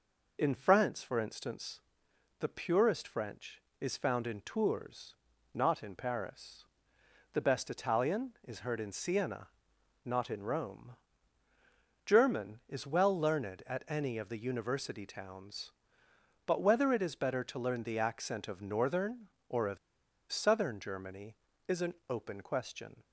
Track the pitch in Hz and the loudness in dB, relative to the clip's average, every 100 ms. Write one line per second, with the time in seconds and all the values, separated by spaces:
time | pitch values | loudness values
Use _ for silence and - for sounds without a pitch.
0 | _ _ _ - 147 131 - 202 165 - | _ _ _ -2 0 2 6 6 6 -2
1 | - 120 107 - - - - - _ _ | -2 -2 -2 -6 -8 -8 -10 -12 _ _
2 | _ _ _ _ 131 - - 175 233 175 | _ _ _ _ -6 -4 2 6 6 4
3 | - - 104 - - - _ _ 139 - | -4 -4 -4 -6 -16 -18 _ _ -6 -2
4 | 139 123 120 104 - 220 208 110 - - | 0 0 0 -6 -4 0 2 0 -6 -16
5 | - _ _ _ _ 110 139 160 104 92 | -20 _ _ _ _ 2 2 2 -4 -6
6 | 123 120 95 - - - - _ _ _ | -4 -2 -4 -10 -20 -20 -20 _ _ _
7 | _ - _ 156 135 127 - 135 131 113 | _ -20 _ 0 2 2 0 -4 2 4
8 | 131 208 262 - - 104 113 117 104 - | 4 0 -4 -10 -14 -8 -4 -2 -4 -4
9 | - 190 156 104 - _ _ _ _ _ | -2 0 0 -6 -12 _ _ _ _ _
10 | 127 123 120 104 101 151 113 98 123 123 | -2 -2 -2 -4 -2 -2 -2 -8 -16 -20
11 | _ _ _ _ _ _ _ _ _ _ | _ _ _ _ _ _ _ _ _ _
12 | - 208 262 139 101 107 - 143 139 165 | 6 8 8 2 -4 -12 -12 -10 -2 2
13 | 196 185 156 156 104 95 - 127 - 151 | 4 4 2 2 -2 -8 -6 -6 -4 -4
14 | 139 113 98 113 117 123 107 135 - 107 | -2 -4 -6 -6 -4 -2 -2 -4 -4 -8
15 | 98 - 95 92 98 - - _ _ _ | -10 -10 -12 -14 -14 -14 -14 _ _ _
16 | _ _ _ _ - 165 190 233 277 240 | _ _ _ _ 0 4 6 6 4 2
17 | 180 - 135 127 123 135 123 123 117 110 | 0 0 0 0 -4 -2 0 0 -2 0
18 | 113 - - 113 107 92 98 107 131 175 | 0 -2 -6 -6 -6 -8 -2 2 2 2
19 | 202 247 214 _ _ 123 104 98 _ _ | -2 -6 -14 _ _ 0 0 -2 _ _
20 | _ _ _ - - 214 165 104 104 95 | _ _ _ 0 4 4 2 -4 -6 -6
21 | 95 95 104 - _ _ - 180 175 - | -8 -10 -14 -16 _ _ -4 -2 -2 -4
22 | - 120 - 101 - 135 - - 110 - | -6 -4 -4 -10 -2 -2 -2 -12 -14 -16
23 | _ | _